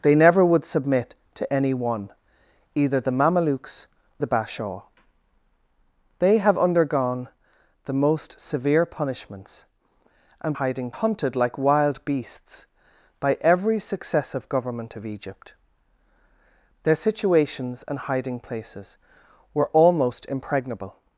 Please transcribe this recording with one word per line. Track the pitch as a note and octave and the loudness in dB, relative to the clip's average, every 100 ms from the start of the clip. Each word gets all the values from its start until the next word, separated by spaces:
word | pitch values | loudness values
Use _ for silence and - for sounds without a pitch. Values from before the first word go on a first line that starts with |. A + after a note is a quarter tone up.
They | D3 | 4
never | D3+ E3 F3+ | 8 8 8
would | F3+ E3+ | 4 4
submit | - D#3 C#3 C3 A#2+ - _ | 2 -2 0 -2 -2 -16 _
to | - - | -10 -4
any | C#3 C3+ | 0 0
one, | B2+ A#2+ A2 G2+ _ _ _ _ _ _ | 0 -2 -4 -6 _ _ _ _ _ _
either | D3 C#3+ C3+ | -2 0 0
the | C3 | 0
Mamelukes | B2+ D3 F3+ D#3+ C3+ - - - _ _ _ | 2 2 2 0 -2 -6 -8 -10 _ _ _
the | B2 | -2
Bashaw. | A#2 A2 - G#2 F#2 - _ _ _ _ _ _ _ _ _ _ _ _ _ | -2 -2 -6 -6 -8 -14 _ _ _ _ _ _ _ _ _ _ _ _ _
They | F3+ G#3+ | 4 4
have | G3+ F3+ | 4 4
undergone | F3+ E3+ D#3 C#3+ B2+ B2+ B2+ _ _ _ _ _ | 2 4 2 0 0 -4 -8 _ _ _ _ _
the | - | -6
most | C3+ C#3+ D#3 - - | 0 2 0 -4 -6
severe | - C#3 C3+ D3+ | -4 -2 2 2
punishments, | E3 - C#3+ B2 - G2 G2 - - _ _ _ _ _ _ _ | 0 -4 -6 -6 -10 -14 -12 -14 -14 _ _ _ _ _ _ _
and | D#3 | -6
hiding | C#3+ C3+ C3 B2 | -2 -4 -4 -8
hunted | - A3 G#3+ C3+ | -4 -4 -2 -2
like | B2+ B2 - | 0 -2 0
wild | C3+ D3 D3 C3+ | 2 4 2 -2
beasts, | - C#3 A#2 - - - - _ _ _ _ _ | -4 -6 -6 -14 -14 -14 -16 _ _ _ _ _
by | C#3 - | -2 2
every | D#3+ F3+ G#3 A3 | 2 2 2 0
successive | - F#3+ - D#3 - C3 - | -2 -4 -2 -2 -2 -8 -4
government | C3+ B2 A#2 A#2 | -4 -4 -8 -10
of | A2 G#2+ | -12 -10
Egypt. | G#2 F#2+ - - _ _ _ _ _ _ _ _ _ _ _ _ _ | -10 -12 -16 -20 _ _ _ _ _ _ _ _ _ _ _ _ _
Their | D#3 | 0
situations | D#3 A3 G#3 G3 E3+ D3 - B2+ B2 - | 2 0 0 2 4 2 -4 -6 -8 -8
and | C#3+ | -8
hiding | - C3 B2+ B2 | -4 -4 -4 -10
places | - A2+ G#2+ - G2 - _ _ _ _ _ | -8 -10 -8 -12 -14 -18 _ _ _ _ _
were | D3 C#3 | -4 2
almost | D#3+ E3+ F3 B2 - - | 6 6 6 0 -2 -8
impregnable. | C3+ - C#3+ B2 A2+ G2 - _ | -8 -2 -4 -4 -10 -10 -14 _